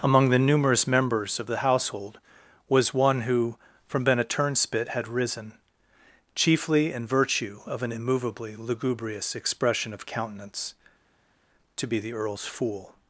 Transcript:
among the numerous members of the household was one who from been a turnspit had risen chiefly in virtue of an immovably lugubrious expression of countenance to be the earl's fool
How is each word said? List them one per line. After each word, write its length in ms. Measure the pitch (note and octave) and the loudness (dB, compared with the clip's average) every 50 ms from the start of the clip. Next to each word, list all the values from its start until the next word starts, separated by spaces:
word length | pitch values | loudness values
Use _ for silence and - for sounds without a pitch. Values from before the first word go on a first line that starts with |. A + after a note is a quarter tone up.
| - | 4
among 260 | C#3 C3+ C3 C3+ C3 | 6 6 6 6 6
the 100 | B2+ B2+ | 6 4
numerous 480 | C3+ C#3 D3 D3 C#3+ C3+ B2 A2+ - | 6 4 4 4 4 4 4 2 2
members 520 | C3+ B2+ C3 C3 B2 A#2 G#2+ G#2 G2+ - - | 2 2 2 2 2 0 -2 -2 -4 -6 -8
of 60 | A2+ | -4
the 120 | G#2 A2+ | -4 -4
household 600 | - C3+ C3+ B2+ B2+ - - - G2+ G2+ G2+ - - _ _ - - - _ _ _ _ | -2 2 2 2 2 0 -4 -6 -8 -10 -12 -14 -18 _ _ -20 -20 -20 _ _ _ _
was 260 | _ C3 C3 A#2+ - - | _ 2 4 4 2 2
one 280 | C3 C3 C3+ C3 B2+ | 2 4 4 2 2
who 360 | A2 B2 B2+ A#2+ A#2 A#2 A2+ _ - - _ _ _ | 0 0 2 2 0 0 -4 _ -20 -20 _ _ _
from 180 | _ - C#3 B2 | _ -4 0 2
been 140 | C3+ B2+ | 4 2
a 60 | A#2+ A#2 | 2 2
turnspit 640 | - - - C#3+ C#3+ C#3 - - - - A2 A#2+ - | 0 0 0 0 0 0 -2 -2 0 -2 -4 -2 -2
had 180 | - B2 A2+ | -4 -6 -6
risen 460 | A2 A#2 B2 B2 A#2+ - A#2 G#2+ A2 - _ _ _ _ _ _ _ _ _ _ _ _ _ _ _ _ | -4 -2 -2 -2 -2 -4 -8 -12 -14 -18 _ _ _ _ _ _ _ _ _ _ _ _ _ _ _ _
chiefly 580 | - - E3 D#3+ D#3 - - D#3 D3+ D3+ E3 | 0 4 4 4 2 2 2 2 2 2 2
in 140 | C#3 A#2+ A#2 | -2 -6 -4
virtue 540 | A2 C3 C3+ C3+ - - - A#2+ G2 G2+ - - | 0 2 2 4 2 0 -2 -4 -6 -10 -14 -10
of 160 | - C3 A#2 B2 | -8 -6 -4 -4
an 80 | A#2 | -4
immovably 640 | A2+ A2+ A2+ B2 C3 B2+ B2 A#2 G#2 - A2+ G#2+ G#2+ | -4 -4 -2 0 0 0 0 -4 -6 -6 -12 -12 -12
lugubrious 760 | A2 A2+ A#2+ A#2+ A2+ C3+ C3 B2 A2 A2+ A2 G#2+ G2+ - - - | -10 -6 -6 -4 -2 -2 -2 -2 -2 -4 -8 -6 -6 -8 -8 -8
expression 580 | A2+ - - - _ C3+ A#2+ A2+ - - A2+ G#2+ | -6 -6 -6 -2 _ 0 0 2 0 -4 -6 -8
of 140 | F#2+ - | -12 -12
countenance 680 | - - A#2 A2+ A2 G#2 G2 G2+ G2+ - - - - - _ _ _ _ _ _ _ _ _ _ _ _ _ _ _ _ _ _ _ _ | -8 -6 -6 -6 -6 -8 -14 -16 -12 -10 -10 -10 -10 -12 _ _ _ _ _ _ _ _ _ _ _ _ _ _ _ _ _ _ _ _
to 100 | - - | -8 -6
be 140 | A#2 A#2 G#2+ | -4 -4 -4
the 140 | G2+ A2+ A#2 | -4 -6 -6
earl's 320 | A2 G#2+ G#2 G2+ G2+ - | -4 -4 -4 -4 -6 -10
fool 500 | - - - B2 A2+ G#2 G2 F#2 - - _ _ | -12 -6 -4 -4 -4 -4 -6 -12 -16 -20 _ _